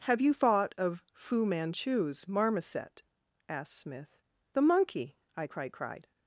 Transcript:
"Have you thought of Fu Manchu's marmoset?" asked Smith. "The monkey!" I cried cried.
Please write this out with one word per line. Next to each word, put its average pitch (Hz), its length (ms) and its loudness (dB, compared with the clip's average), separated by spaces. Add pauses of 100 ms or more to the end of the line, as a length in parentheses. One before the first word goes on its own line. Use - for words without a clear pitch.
"Have 240 140 2
you 285 140 4
thought 220 480 2
of 180 240 -2 (100)
Fu 226 320 -2
Manchu's 170 840 -2
marmoset?" 202 760 -2 (460)
asked 143 280 -8
Smith. 139 440 -14 (320)
"The 269 100 2
monkey!" 311 540 2 (200)
I 156 120 -4
cried 143 280 -8
cried. - 360 -10 (200)